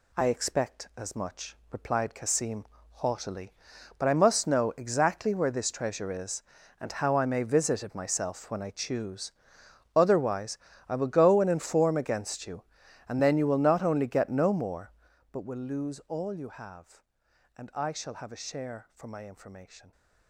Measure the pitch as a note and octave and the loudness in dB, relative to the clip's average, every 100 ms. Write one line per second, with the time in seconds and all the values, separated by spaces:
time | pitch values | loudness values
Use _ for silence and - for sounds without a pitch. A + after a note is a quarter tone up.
0 | _ - B2+ A#2+ - C#3+ B2 - - - | _ 0 2 2 0 0 -2 -6 -16 -12
1 | G#2+ A2 F2+ - - - _ A#2 - A#2 | -10 -6 -8 -8 -16 -16 _ -14 -2 0
2 | A2+ - A#2+ - A2+ G#2+ - _ - - | 0 -6 -2 -2 -2 -8 -12 _ -20 -2
3 | B2+ A#2 - F#2+ F#2 _ - - - - | -2 -2 -6 -8 -12 _ -20 -20 -20 -2
4 | C3+ D3 G#3 - - C3+ A#2 - A#2+ A#2+ | 2 6 6 4 2 2 2 -2 -6 2
5 | D#3+ - A3 G3 C#3+ B2 - - A2+ G#2+ | 2 2 -4 0 0 0 -6 -4 -6 -4
6 | G2 F#2 F#2+ - _ - - _ G#2+ - | -6 -6 -6 -10 _ -20 -20 _ -12 -2
7 | C#3+ C#3 C3 B2+ A#2 D3 D#3 A#2+ A2+ G2+ | 2 2 2 0 2 2 2 -2 -4 -10
8 | F#2 - F#2 - - G#2+ G2 - - B2 | -6 -4 -4 -6 -8 -8 -6 -8 -6 -4
9 | G#2 F#2+ - _ _ - - - _ D#3+ | -4 -8 -14 _ _ -20 -20 -20 _ 4
10 | F3+ F#3+ B2 G2 A2 - - - - B2+ | 6 6 4 -2 -4 -12 -16 -20 -6 -2
11 | C3+ E3 E3+ G3+ F#3+ E3 - D#3+ E3 D#3 | 2 8 8 8 4 2 2 2 4 2
12 | C3 A2 G2+ - - F2 _ _ - - | 0 -4 -4 -10 -10 -12 _ _ -20 -20
13 | - B2+ C#3 D3+ D3 C#3 D3+ E3+ F3+ D3+ | -6 2 4 4 4 4 4 4 2 2
14 | C3 C#3 - C3 E3+ G3 G#2+ F2 G2+ _ | 2 2 2 2 2 2 -4 -8 -12 _
15 | _ _ _ C3+ G#2 B2+ B2+ C#3 C#3+ C#3+ | _ _ _ -12 -8 -8 -6 -6 -6 -10
16 | - D#3+ F#3+ F#3+ B2+ - G#2+ F2+ F2 - | -10 -8 -6 -8 -10 -12 -16 -16 -20 -20
17 | _ _ _ _ _ - B2 - D3+ D#3 | _ _ _ _ _ -18 -12 -6 -6 -6
18 | - A#2 A#2 A2+ - C#3+ B2+ A2+ - _ | -12 -12 -14 -12 -12 -10 -10 -12 -16 _
19 | A#2 G#2+ G#2 F#2+ G#2 F#2+ F#2 - F#2+ _ | -14 -14 -14 -16 -18 -18 -20 -20 -20 _
20 | _ _ | _ _